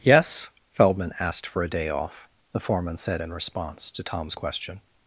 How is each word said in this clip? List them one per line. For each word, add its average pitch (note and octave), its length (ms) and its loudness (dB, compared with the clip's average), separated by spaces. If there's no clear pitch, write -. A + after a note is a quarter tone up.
"Yes, - 480 6
Feldman F#2+ 480 4
asked F2 260 -2
for - 160 -4
a F2 80 -4
day E2 180 -2
off," D2+ 400 -6
the A2+ 60 0
foreman F2 380 -2
said E2+ 240 -2
in E2 140 -8
response E2+ 580 -2
to - 100 -8
Tom's D#2+ 320 -4
question. - 500 -6